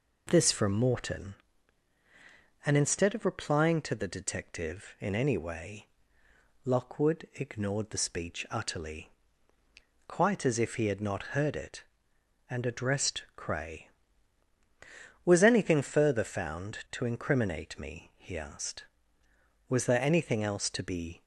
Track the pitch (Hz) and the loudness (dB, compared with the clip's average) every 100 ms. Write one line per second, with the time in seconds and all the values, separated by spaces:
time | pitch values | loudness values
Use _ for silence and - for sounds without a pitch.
0 | _ _ - 170 - - 104 101 127 120 | _ _ 4 4 4 2 0 4 2 2
1 | - 82 95 95 _ _ _ _ _ _ | -4 -8 -10 -16 _ _ _ _ _ _
2 | _ - - - _ _ - 147 143 - | _ -20 -20 -20 _ _ 2 4 4 4
3 | 202 220 190 - - 147 160 165 - 113 | 2 2 -4 -4 0 2 4 2 -2 -4
4 | 101 95 - 95 - - 80 90 - - | -4 -6 -6 -6 -8 -6 -6 -6 -16 -8
5 | 113 101 143 101 82 82 87 104 - _ | -4 0 0 0 -4 -10 -12 -16 -20 _
6 | _ _ _ _ _ _ 131 123 - - | _ _ _ _ _ _ 0 0 -2 0
7 | 147 165 - - 139 107 101 104 104 - | 0 0 -8 -10 -10 -4 -2 -2 -4 -4
8 | - 90 85 - - 113 - 92 78 78 | -4 -4 -8 -10 -8 -6 -6 -8 -8 -10
9 | - _ _ _ _ _ _ - _ _ | -14 _ _ _ _ _ _ -20 _ _
10 | - - 185 190 135 113 113 - 107 98 | -14 0 2 2 0 2 -2 0 -2 0
11 | 104 98 - 143 147 - 69 - - _ | -2 -4 -4 -2 -2 -4 -10 -16 -20 _
12 | _ _ _ _ _ 123 120 - 127 135 | _ _ _ _ _ -4 -4 -2 -2 0
13 | - - - - - 82 80 78 - _ | -2 -4 -12 -14 -6 -6 -6 -14 -18 _
14 | _ _ _ _ _ _ _ _ - - | _ _ _ _ _ _ _ _ -20 -20
15 | - _ - 175 208 240 165 156 - 151 | -20 _ 6 8 10 8 6 4 4 4
16 | 151 117 98 - 82 85 101 - - - | 4 2 -2 -4 -4 -6 -8 -10 -12 -4
17 | 120 117 - 135 104 78 80 - 76 76 | -4 -4 0 2 2 -4 -10 -12 -12 -12
18 | - _ - 82 76 - - - - _ | -18 _ -10 -8 -8 -10 -10 -10 -18 _
19 | _ _ _ _ _ _ _ 127 - 120 | _ _ _ _ _ _ _ 0 2 2
20 | 139 170 - 113 107 101 - - 95 90 | 4 2 2 -2 0 -2 -4 -6 -6 -6
21 | 82 82 | -6 -10